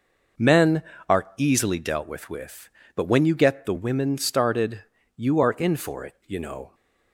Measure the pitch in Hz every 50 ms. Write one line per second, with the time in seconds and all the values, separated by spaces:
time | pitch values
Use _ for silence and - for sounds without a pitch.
0 | _ _ _ _ _ _ _ - 110 131 156 170 165 156 160 156 - - - -
1 | - - 98 95 - - _ - 139 147 131 117 117 101 90 85 80 - 78 76
2 | 76 - 76 - - - 82 69 65 - - - - _ _ _ _ _ _ -
3 | 85 85 113 135 151 160 165 151 151 135 139 - - - 92 87 98 120 131 135
4 | 139 139 139 135 - - - 135 120 117 110 117 113 110 113 98 - _ _ _
5 | _ _ _ - 113 131 151 160 135 120 117 - 165 180 165 135 - - 69 65
6 | 64 - _ _ _ _ 95 87 80 71 67 65 65 - _ _ _ _ _ _
7 | _ _